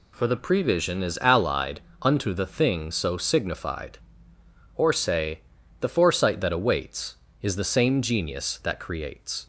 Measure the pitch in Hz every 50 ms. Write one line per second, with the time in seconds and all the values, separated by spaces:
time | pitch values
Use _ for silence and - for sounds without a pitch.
0 | _ _ - - 120 117 107 - - - 180 202 185 131 95 85 - - 87 95
1 | 92 87 85 - - 127 127 120 90 76 69 69 67 69 71 - - - - -
2 | - 131 147 139 - 110 90 95 95 - - - 160 127 92 82 78 82 - -
3 | - 90 90 90 - - - 156 110 90 80 - - 73 67 - - - - -
4 | - - - - - - - - - - - - - - - - 151 160 - -
5 | - 101 87 82 78 78 78 - _ - - - _ - - - - 127 - 170
6 | 175 175 160 - - 110 101 95 95 87 85 85 98 120 101 73 - - - -
7 | - - - _ - _ _ - - 104 90 98 98 - - 131 120 127 135 135
8 | 120 113 120 107 85 76 67 69 - - - - - 87 82 - - - 87 80
9 | 76 69 65 - _ - - - -